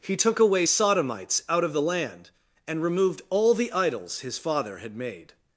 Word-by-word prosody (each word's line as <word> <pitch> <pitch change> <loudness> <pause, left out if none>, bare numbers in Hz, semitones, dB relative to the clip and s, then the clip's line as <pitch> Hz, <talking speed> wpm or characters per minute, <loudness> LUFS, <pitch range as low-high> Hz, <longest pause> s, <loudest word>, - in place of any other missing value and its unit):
He 195 0 -4
took 225 +2 +3
away 195 -5 +5
Sodomites 165 - +2
out 170 +1 +2
of 165 - -4
the 150 - 0
land, 145 - -4 0.4
and 160 0 -4
removed 180 +2 0
all 215 +5 +4
the 235 0 -2
idols 170 - -2
his 125 -3 -7
father 145 -11 -4
had 110 -1 -13
made. 120 -8 -10
170 Hz, 185 wpm, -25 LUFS, 125-190 Hz, 0.4 s, away